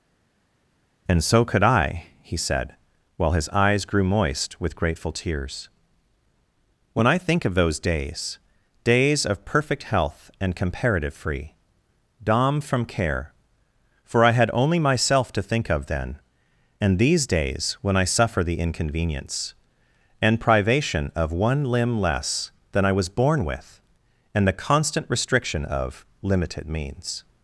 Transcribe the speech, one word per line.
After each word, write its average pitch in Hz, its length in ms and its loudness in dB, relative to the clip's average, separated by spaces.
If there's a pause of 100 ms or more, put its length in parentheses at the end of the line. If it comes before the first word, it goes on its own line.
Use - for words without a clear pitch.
(1080)
"And 85 140 4
so 117 220 4
could 98 180 2
I!" 85 440 2 (140)
he - 160 -10
said, 65 380 -4 (400)
while 78 160 0
his 80 180 0
eyes 101 360 2
grew 101 180 2
moist 92 560 0
with 87 160 -4
grateful 82 380 -4
tears." 71 560 -8 (1200)
When 113 140 2
I 156 100 4
think 170 280 0
of 95 100 0
those 82 240 2
days, 76 600 -6 (440)
days 135 420 2
of - 200 -4
perfect - 380 -2
health - 480 -2 (100)
and 92 140 -2
comparative 87 580 -2
free? 71 400 -8 (720)
dom 127 360 2
from 123 260 -2
care, 71 480 -4 (680)
for 117 220 2
I 117 80 6
had 120 200 2
only 156 280 2
myself 135 500 0
to 101 120 -4
think 113 260 -4
of 73 180 -2
then, 67 320 -6 (600)
and 98 180 4
these 147 260 4
days - 560 -2
when 98 140 0
I 95 80 2
suffer 101 400 0
the 82 180 -2
inconvenience 80 960 -4 (680)
"and 113 180 2
privation 110 760 0
of 80 180 -2
one 120 320 0
limb 120 360 0
less, 73 500 -4 (220)
than 98 140 2
I 98 60 2
was 95 180 0
born 139 340 0
with, - 340 -8 (540)
and 98 160 4
the 95 40 2
constant 151 580 0
restriction 113 560 -2
of 65 400 -6 (160)
limited 87 440 -2
means. 76 580 -8 (180)